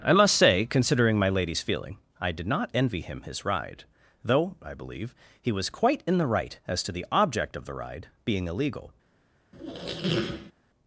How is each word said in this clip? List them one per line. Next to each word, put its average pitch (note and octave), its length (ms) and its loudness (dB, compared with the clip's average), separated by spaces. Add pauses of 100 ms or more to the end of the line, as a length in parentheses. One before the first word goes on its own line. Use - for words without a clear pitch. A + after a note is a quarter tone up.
I C#3 100 4
must G3 220 6
say, A2 300 6
considering A#2+ 540 4
my G2 100 4
lady's F2+ 320 0
feeling, - 380 -4 (220)
I F2+ 100 -2
did E2+ 160 -6
not F#3 260 -2
envy A2+ 280 0
him C2 220 -10
his - 200 -10
ride, C#2+ 400 -4 (400)
though, D#3 380 2
I D2 120 -12
believe, D#2+ 400 -10 (280)
he A#2+ 100 0
was F#2+ 180 -2
quite C4 380 2
in F3+ 100 2
the D#3+ 100 2
right F#2 380 0
as - 180 -2
to F#2 100 -6
the E2+ 180 -6
object B2 460 0
of C2 80 -10
the C#2 100 -10
ride B1 320 -10 (200)
being F#2+ 200 0
illegal. A2 460 -6 (1900)